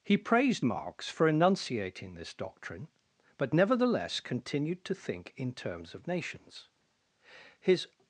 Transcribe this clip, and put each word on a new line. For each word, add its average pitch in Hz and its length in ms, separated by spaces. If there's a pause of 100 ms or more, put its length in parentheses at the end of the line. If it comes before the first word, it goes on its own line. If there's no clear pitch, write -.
He 202 140
praised 233 480
Marx 87 460
for - 180
enunciating 131 880
this 82 180
doctrine, 95 560 (480)
but 139 180
nevertheless 202 680
continued 147 640
to 135 100
think 90 420
in 127 180
terms 85 400
of 98 140
nations. - 600 (880)
His - 300 (220)